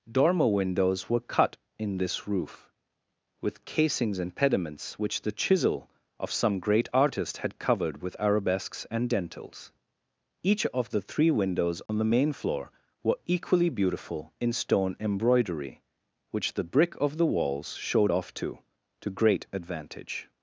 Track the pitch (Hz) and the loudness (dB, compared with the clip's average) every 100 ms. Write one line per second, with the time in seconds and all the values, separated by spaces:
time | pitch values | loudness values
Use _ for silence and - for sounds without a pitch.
0 | - 123 156 185 131 101 95 92 92 95 | 0 2 4 4 2 2 2 2 2 2
1 | - 117 - - 135 - _ - 107 95 | -2 -2 0 2 2 0 _ -6 -4 -2
2 | 90 - - 101 76 - _ _ _ _ | -2 -4 -2 -2 -2 -10 _ _ _ _
3 | _ _ _ _ 101 - - - 156 - | _ _ _ _ -6 -6 -6 0 0 0
4 | 113 92 90 - 139 113 82 76 - - | -2 -2 -4 0 2 2 0 -8 -14 -4
5 | 104 - 110 - - 190 123 73 - _ | -4 -2 -6 -4 0 2 2 0 -8 _
6 | _ _ 95 - 113 98 104 107 - 131 | _ _ -6 0 0 0 2 2 2 2
7 | 143 113 85 - 101 - - 110 82 76 | 2 0 -6 -4 -6 -4 0 0 0 -4
8 | 90 - 104 104 95 92 - - - 117 | -8 -2 2 2 2 -2 -4 -12 -6 -4
9 | 120 110 85 - - - - _ _ _ | 0 0 -2 -8 -12 -14 -20 _ _ _
10 | _ _ _ _ 185 208 - 127 117 107 | _ _ _ _ 0 2 2 0 0 -2
11 | - - 165 131 95 90 87 85 - 107 | -2 2 4 4 2 2 0 -2 -4 0
12 | 110 120 147 139 95 71 64 _ _ _ | 2 2 2 0 -2 -2 -6 _ _ _
13 | 110 - - 175 - 180 170 113 95 87 | 0 0 0 -2 2 2 2 2 0 0
14 | - 82 - _ 120 117 - 104 95 92 | -6 -8 -8 _ -2 -2 0 2 2 -2
15 | 107 98 113 127 101 80 67 - _ _ | -2 0 2 2 2 -4 -6 -12 _ _
16 | _ _ _ 107 - - 85 131 170 - | _ _ _ -4 -4 -4 0 2 2 0
17 | 143 156 165 92 73 69 - - - 117 | -4 0 0 2 0 -2 -6 -10 0 2
18 | 104 87 - - 78 64 _ _ _ _ | 4 2 -2 -6 -6 -6 _ _ _ _
19 | 101 95 110 92 - 98 85 82 76 - | -8 2 2 2 -2 -10 -6 -8 -8 -14
20 | - - - _ | -12 -12 -12 _